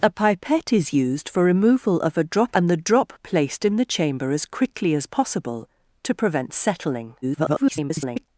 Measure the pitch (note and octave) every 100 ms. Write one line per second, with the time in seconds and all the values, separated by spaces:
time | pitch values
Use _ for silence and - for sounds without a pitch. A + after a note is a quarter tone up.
0 | G#3 - G#3+ F#3+ - D#4+ - G#3+ D3+ C#3+
1 | B2+ C#3 - F#3 F3+ F3+ A3 B3+ A3 E3+
2 | D#3 E3+ D#3 G3+ A#3 F#3+ F3 E3+ - A#3
3 | - - - E3+ C#3 - G#3 G#3 B3 -
4 | D#3 C3 C3 D3 - - C4 - F#3 D3+
5 | - - C4 F#3+ B2 A#2 - _ _ _
6 | - B3 G#3+ D3 B2+ - - E3+ D#3 B2
7 | A2+ A2+ C3 C#3+ D3+ D3 C#4 - C#3+ D#3
8 | C#3 A#2+ _